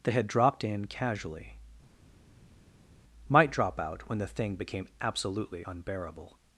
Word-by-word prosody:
They 120 - +1
had 125 -2 +3
dropped 115 +6 +4
in 105 -2 -3
casually, 100 - -5 1.7
might - - +9
drop - - 0
out - - -7
when 110 - -3
the 100 -1 -3
thing 105 -3 -3
became 95 +1 -7
absolutely 95 -3 -3
unbearable. 85 -3 -9
100 Hz, 130 wpm, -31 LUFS, 90-110 Hz, 1.7 s, might